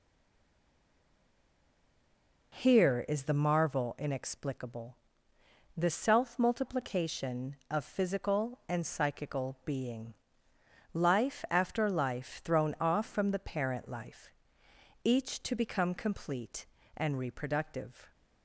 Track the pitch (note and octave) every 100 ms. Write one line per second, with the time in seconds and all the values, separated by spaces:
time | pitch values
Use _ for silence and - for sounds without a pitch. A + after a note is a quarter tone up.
0 | _ _ _ _ _ _ _ _ _ _
1 | _ _ _ _ _ _ _ _ _ _
2 | _ _ _ _ _ - C4 A#3+ D#3+ B2
3 | - D3 C3+ C#3+ D3+ D#3 D#3+ C#3 A#2+ -
4 | D3 C3+ - - C#3 C3 A#2+ B2 A#2 -
5 | _ _ _ _ _ - _ - E3+ -
6 | - A3 C4 - A#3+ A#3+ B3+ B3+ - F#3
7 | E3 - B2+ B2 C3 C#3 _ D#3 - -
8 | F#3 G3 - G3+ A#3 B3 - F3+ E3 -
9 | D3 - C#3+ C#3 C3 C3 - C3+ B2+ A2+
10 | A2+ G#2+ _ _ _ _ _ - - E3
11 | F3 G3 C4+ - - F3 F#3 - G#3+ F3+
12 | C3+ B2 C3 - - D#3+ D#3 - E3 F3+
13 | A3 - G3+ F#3+ - D#3 C3 B2 - B2
14 | A#2 - - _ _ _ _ - - _
15 | A#3 B3+ - - - A#3 A3+ - F3 F3
16 | A3 G3+ - C3 A2+ - - _ - -
17 | D3+ C3+ B2+ - C#3+ D3 D#3 B2+ A#2 -
18 | - _ _ _